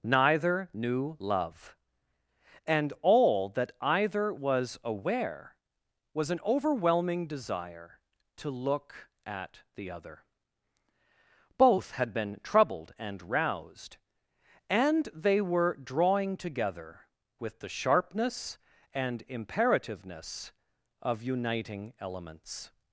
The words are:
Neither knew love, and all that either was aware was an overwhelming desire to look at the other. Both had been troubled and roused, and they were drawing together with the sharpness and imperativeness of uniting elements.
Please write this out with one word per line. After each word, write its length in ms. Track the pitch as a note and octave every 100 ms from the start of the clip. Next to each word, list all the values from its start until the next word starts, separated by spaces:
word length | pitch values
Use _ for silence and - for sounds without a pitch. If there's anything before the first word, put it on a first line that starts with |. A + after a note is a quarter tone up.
Neither 640 | A2 C3 C3+ D#3+ F3 F3+ F#3
knew 440 | G#2+ A#2+ B2+ C#3+ D#3
love, 560 | G2 G2 E2+ - - _ _ _ _ _ _ _ _ -
and 280 | - D#3 D3 -
all 480 | E3+ A#3 A3 G#2 G2
that 240 | A#2 - -
either 520 | C3+ F3 G#3 G#3 G#3
was 460 | D#3+ C#3 C3 B2 -
aware 760 | A#2 G#2+ A#2+ B3 C3+ D2 - _ _ _ _ _ _
was 180 | D#3 D3
an 80 | F3
overwhelming 840 | - C4+ C#4+ C4+ E3+ E3+ F3 F3 E3
desire 760 | D3 A#2+ F#2 F2 E2+ E2+ - _ _ _ -
to 120 | D3+
look 600 | B2+ C3 C#3 _ - - _
at 380 | - G2 F2+ - _
the 160 | - F#2+
other. 320 | F2 E2 D#2 _ _ _ _ _ _ _ _ _ _ _ _ _ -
Both 340 | C4 F#3+ -
had 220 | - A#2+
been 260 | G#2+ G#2 G#2
troubled 500 | - - F3 F2+ - -
and 260 | G#2+ G2
roused, 760 | F2 C3 D#3+ F#2 E2 - - - _ _ _ _ _ - _
and 400 | G3+ C#4+ D#4+ B3
they 280 | D#3+ G3 G3
were 340 | F#3+ F3 F3
drawing 600 | D#3 B2+ C3 F3+ G3 G3 F#3+
together 680 | F3 B2 G#2 E2+ D#2+ E2 _ _ _ _
with 180 | A2+ _
the 100 | G2
sharpness 880 | - C3 D#3 - G3+ B3 - - - _ _ _
and 300 | C#3 C3 A#2+ -
imperativeness 1300 | B2 G#2+ - B3 D#3+ - G2 F#2 E2 - - - _ _ _ _ _
of 220 | - A2
uniting 680 | A#2+ B2+ A#2+ A#2 A2 G2+ G#2+ -
elements. 720 | G2 F#2 E2+ D#2+ - - - _ _